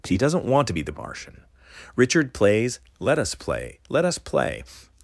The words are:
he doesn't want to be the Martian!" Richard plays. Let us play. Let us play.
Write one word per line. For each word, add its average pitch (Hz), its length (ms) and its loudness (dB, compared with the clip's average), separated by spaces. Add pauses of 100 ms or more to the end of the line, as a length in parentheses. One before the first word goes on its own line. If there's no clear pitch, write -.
he - 100 2
doesn't 151 280 0
want 135 220 4
to 101 60 -4
be 82 100 -2
the 76 100 -8
Martian!" - 500 -14 (540)
Richard 131 380 2
plays. 110 460 2 (200)
Let 131 180 2
us 107 160 -4
play. 62 540 -8
Let 165 180 0
us 175 120 -2
play. 60 460 -2 (400)